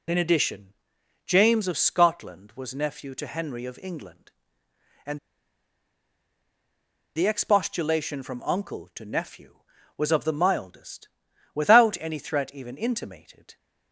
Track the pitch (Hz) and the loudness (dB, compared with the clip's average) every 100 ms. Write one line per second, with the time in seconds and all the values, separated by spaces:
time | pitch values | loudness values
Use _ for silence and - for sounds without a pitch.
0 | - 175 165 165 - 101 98 _ _ _ | 0 -2 2 2 2 -6 -14 _ _ _
1 | _ _ - 180 220 226 185 160 - - | _ _ 2 4 6 4 0 -2 -2 4
2 | 175 - 95 87 104 - 127 135 147 - | 4 4 -14 -14 -16 -12 -10 -4 -6 -6
3 | 139 131 131 165 160 120 123 123 185 165 | -12 -10 -8 -6 -6 -6 -8 -8 -8 -8
4 | 95 85 - _ _ _ _ _ _ _ | -10 -18 -20 _ _ _ _ _ _ _
5 | - 147 _ _ _ _ _ _ _ _ | -8 -8 _ _ _ _ _ _ _ _
6 | _ _ _ _ _ _ _ _ _ _ | _ _ _ _ _ _ _ _ _ _
7 | _ 156 190 208 - 202 - - 156 160 | _ 0 0 0 4 4 4 -4 0 0
8 | 147 143 131 123 139 185 196 107 82 - | -2 -8 -6 -6 -2 -2 -2 -8 -10 -14
9 | 104 139 175 - 71 _ _ _ _ - | -6 -6 -6 -16 -20 _ _ _ _ -4
10 | 147 156 156 147 185 160 92 - - - | 0 2 0 2 2 2 -4 -16 -18 -18
11 | - _ _ _ _ 147 151 226 226 - | -20 _ _ _ _ -2 8 8 8 0
12 | 160 156 - 147 135 143 123 139 233 226 | -6 -8 -2 -2 -2 -8 -10 -6 -4 -4
13 | 107 85 - - - - _ _ _ | -6 -12 -20 -20 -20 -20 _ _ _